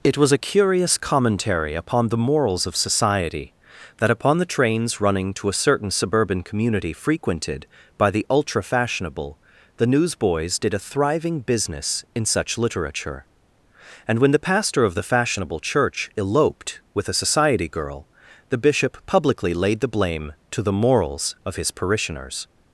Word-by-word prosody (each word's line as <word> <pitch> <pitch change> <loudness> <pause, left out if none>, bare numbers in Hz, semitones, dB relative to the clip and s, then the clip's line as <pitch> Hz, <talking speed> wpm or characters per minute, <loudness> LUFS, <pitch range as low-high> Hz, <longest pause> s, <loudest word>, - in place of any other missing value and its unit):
It 140 -1 +3
was 145 -1 +5
a 140 - +5
curious 190 -4 +3
commentary 100 - 0
upon 120 +8 0
the 115 +1 -2
morals 120 -6 +1
of - - -8
Society 95 -6 +1 0.5
that 110 - +3
upon 140 +7 +3
the 180 - 0
trains 115 -6 0
running 100 -2 0
to 100 - -6
a 100 - 0
certain 105 -1 +2
suburban 100 -1 +1
community 105 -2 -2
frequented 95 - -3 0.3
by - - +5
the 105 - -2
ultra 145 +3 +1
fashionable, 95 - -3 0.4
the 115 - +2
newsboys 115 - +1
did 110 - -2
a 100 - -1
thriving 145 +9 -2
business 100 - -1
in 115 -2 -2
such - - +1
literature; 115 0 -4 0.8
and 110 - +1
when 140 +3 +5
the 150 - +2
pastor 190 - +3
of 95 -6 -1
the - - -3
fashionable 120 -1 0
church - - 0
eloped 100 -1 0
with - - -2
a - - +1
Society - - +3
girl, 70 0 -9 0.4
the 130 - 0
bishop 130 -1 +1
publicly 140 - +1
laid 100 +5 0
the 135 - -2
blame 80 -7 -2 0.2
to 115 - -4
the 105 -1 0
morals 105 - +1
of - - -7
his - - -1
parishioners! 85 -10 -3
110 Hz, 155 wpm, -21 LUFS, 95-140 Hz, 0.8 s, was